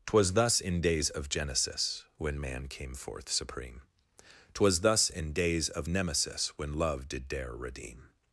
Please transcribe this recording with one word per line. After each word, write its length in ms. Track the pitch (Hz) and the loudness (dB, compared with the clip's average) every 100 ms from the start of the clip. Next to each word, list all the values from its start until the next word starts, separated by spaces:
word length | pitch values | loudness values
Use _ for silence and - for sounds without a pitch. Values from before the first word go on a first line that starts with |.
'Twas 280 | - 107 92 | 6 6 6
thus 260 | 98 117 - | 4 4 2
in 220 | 92 87 | 0 2
days 280 | 82 82 76 | 2 2 0
of 200 | - 71 | -4 -4
Genesis, 760 | 82 73 67 - - - - - _ | -4 -2 -2 -2 -2 -4 -4 -12 _
When 220 | 78 73 | -4 -4
man 280 | 67 64 67 | -6 -6 -10
came 260 | - 65 | -10 -10
forth 360 | 65 - 52 - | -10 -10 -12 -4
supreme. 520 | - - - 62 57 - _ _ - - - - | -4 -4 -10 -10 -14 -20 _ _ -20 -20 -20 -16
'Twas 280 | - 101 85 | 4 4 6
thus 280 | 107 110 - | 6 6 2
in 220 | 90 76 | 0 -2
days 360 | 78 87 82 76 | 2 2 2 0
of 200 | 87 78 | -4 -2
Nemesis, 640 | 92 90 73 - - - - | 0 0 0 -2 -4 -6 -4
When 160 | 73 | -6
Love 360 | 76 82 69 65 | 0 0 0 -6
did 200 | 69 64 | -8 -6
dare 240 | 71 64 | -6 -6
redeem. 560 | 58 62 60 58 58 - _ _ | -8 -10 -10 -14 -16 -20 _ _